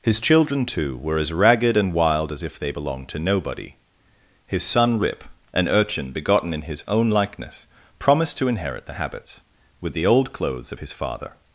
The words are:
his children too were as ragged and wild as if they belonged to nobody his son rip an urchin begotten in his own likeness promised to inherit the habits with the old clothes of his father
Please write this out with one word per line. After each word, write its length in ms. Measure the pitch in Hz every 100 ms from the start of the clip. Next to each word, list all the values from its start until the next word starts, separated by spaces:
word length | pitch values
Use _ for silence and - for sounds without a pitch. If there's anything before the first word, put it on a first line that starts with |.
his 180 | - 110
children 460 | - 160 147 143
too 320 | 123 - 73 64
were 200 | 73 80
as 120 | 76
ragged 460 | 82 104 120 120 107
and 160 | 98
wild 380 | 85 80 78 78
as 100 | 73
if 160 | 80 -
they 140 | 73
belonged 400 | 73 73 67 67
to 100 | 80
nobody 560 | 85 98 67 64 50 _ _ _ _ _ _ _ _
his 160 | 92
son 360 | - 120 120 113
rip 260 | 85 - - - _
an 140 | - 87
urchin 460 | 101 104 - 67
begotten 400 | 65 78 101 87
in 100 | 78
his 220 | 76 73 -
own 240 | 107 113
likeness 560 | 104 101 - - - - _ _ _
promised 380 | - 151 165 -
to 80 | 127
inherit 400 | 113 80 60 -
the 60 |
habits 480 | 76 73 - - - _ _ _ _
with 140 | 85
the 120 | 80 90
old 240 | 123 131
clothes 400 | - 71 64 -
of 100 | -
his 140 | -
father 400 | - 69 55 - - _